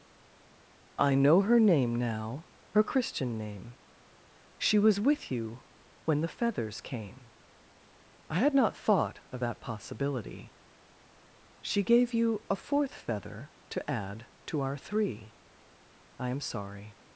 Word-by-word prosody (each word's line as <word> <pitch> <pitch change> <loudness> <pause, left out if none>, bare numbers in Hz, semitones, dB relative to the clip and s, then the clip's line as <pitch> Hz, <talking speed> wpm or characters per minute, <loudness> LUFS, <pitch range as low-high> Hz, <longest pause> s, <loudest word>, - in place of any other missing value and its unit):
I 140 -1 +4
know 145 +6 +7
her 235 +4 +5
name 140 - +5
now 120 +5 -4 0.3
her 215 0 +6
Christian 130 - -1
name. 105 +2 -9 0.8
She 215 - +4
was 205 -1 +5
with 285 - +1
you 115 0 -5 0.4
when 155 -2 +2
the 165 - 0
feathers 165 - -3
came. 110 -7 -10 1.0
I - - -5
had 275 - +3
not 265 -5 +4
thought 205 -6 +1
of 125 -1 -7
that 120 -1 -3
possibility. 125 +3 -6 1.1
She 200 - 0
gave 240 +2 +4
you 230 -2 +1
a 195 - +2
fourth 285 +6 -1
feather 110 +5 -7 0.2
to - - -4
add 110 -2 -5 0.2
to 150 - -2
our 135 0 -2
three. 130 - -3 0.8
I 125 0 -3
am 135 +3 -3
sorry." 100 -3 -7
140 Hz, 130 wpm, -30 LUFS, -, 1.1 s, know